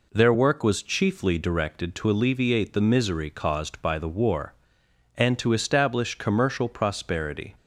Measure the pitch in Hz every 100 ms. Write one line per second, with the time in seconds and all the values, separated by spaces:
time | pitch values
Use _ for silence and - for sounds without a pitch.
0 | _ 101 117 117 135 147 113 98 - -
1 | 190 180 95 85 87 85 76 - 87 -
2 | 110 104 123 127 123 117 98 104 107 123
3 | 107 82 76 - 85 76 76 - 82 80
4 | 82 90 117 80 - _ _ _ _ _
5 | _ - 120 123 120 113 - 143 139 120
6 | 117 - - 104 131 - 120 - 107 -
7 | - 85 76 73 98 -